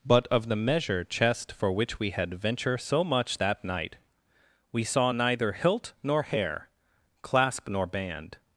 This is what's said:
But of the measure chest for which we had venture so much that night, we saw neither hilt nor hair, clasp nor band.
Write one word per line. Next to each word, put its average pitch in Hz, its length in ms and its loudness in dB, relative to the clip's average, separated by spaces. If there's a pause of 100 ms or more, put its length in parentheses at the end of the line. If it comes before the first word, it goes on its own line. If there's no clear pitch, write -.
But 123 220 6
of 117 200 2
the 113 80 0
measure 110 480 0
chest - 480 0
for 98 200 0
which 104 280 -2
we 101 120 0
had 90 220 -2
venture 117 440 -2
so 147 260 0
much 131 340 0
that 101 260 0
night, 90 340 -6 (720)
we 117 120 0
saw 127 280 2
neither 120 440 0
hilt 196 400 0 (100)
nor 147 200 0
hair, 87 460 -4 (520)
clasp 131 460 2
nor 98 180 0
band. 87 520 -8 (180)